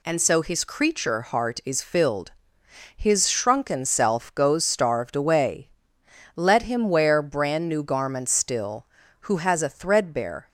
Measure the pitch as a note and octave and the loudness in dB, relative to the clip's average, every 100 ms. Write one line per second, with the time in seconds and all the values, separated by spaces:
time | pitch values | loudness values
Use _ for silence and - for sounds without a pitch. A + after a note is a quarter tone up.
0 | - E3 - E3 D#3 C#3 - - D4+ D#4+ | -4 -2 2 2 2 -6 -6 -2 -2 0
1 | - A2 B2+ B2 A#2 - - C3+ - F3+ | -4 -4 -2 -2 -2 -6 -6 -8 -2 0
2 | D3 G2+ - - _ _ _ - - - | 2 0 -10 -20 _ _ _ -20 -20 -2
3 | G#3+ G3+ - - B3 C4+ C4+ C#3+ C3 - | 2 4 2 2 2 0 0 -4 -2 2
4 | A2+ A#2 - - C#3+ D#3+ - - B2 A#2 | 2 2 -4 0 2 2 0 0 2 0
5 | B2 C#3+ D3 D#3+ B2+ D#2+ - _ _ _ | -2 -2 2 2 2 -4 -16 _ _ _
6 | _ - - - F3+ A3 G#3+ A#3+ A3 E3 | _ -20 -16 -2 4 4 2 -2 2 4
7 | D3+ D3+ D3 C#3+ D3 D#3 E3+ D#3 C#3+ C3+ | 4 2 0 -2 0 0 -2 -4 -2 -2
8 | C3+ C3 B2+ - - A#2+ G2+ A2 _ _ | -2 -4 -2 -2 0 -4 -4 -8 _ _
9 | _ _ - F#3 F#3 E3+ D3 - F3+ G#3 | _ _ -4 -2 0 0 -2 -6 2 2
10 | F3+ C#3+ F#2+ D2+ - | 2 -6 -6 -8 -12